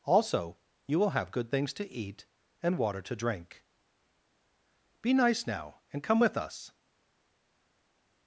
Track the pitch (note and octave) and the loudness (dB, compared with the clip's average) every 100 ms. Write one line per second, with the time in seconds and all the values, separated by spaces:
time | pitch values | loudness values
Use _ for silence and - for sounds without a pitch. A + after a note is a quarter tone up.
0 | - F#3 A3 G#2+ E2+ - _ _ - D#3 | 6 4 4 -2 -2 -12 _ _ -2 2
1 | G3+ B2+ F#2 B2+ A2+ C#3 C#3+ - G3+ B2+ | 2 0 -2 -4 0 0 -2 -4 -8 -6
2 | G2+ G2+ - _ _ _ F3 F3 A2 G2 | -8 -10 -20 _ _ _ -2 0 0 -2
3 | - A#2 A#2 G2 E2+ - _ _ _ _ | -6 -2 -2 -2 -8 -20 _ _ _ _
4 | _ _ _ _ _ _ _ _ _ _ | _ _ _ _ _ _ _ _ _ _
5 | A#3 C4 A#3+ A3+ - F#2 D2+ - _ C#3+ | 0 4 4 2 -2 -6 -8 -16 _ -8
6 | - A3+ A#3 A2 D2+ - - _ _ _ | 2 4 4 2 -6 -10 -18 _ _ _
7 | _ _ _ _ _ _ _ _ _ _ | _ _ _ _ _ _ _ _ _ _
8 | _ _ | _ _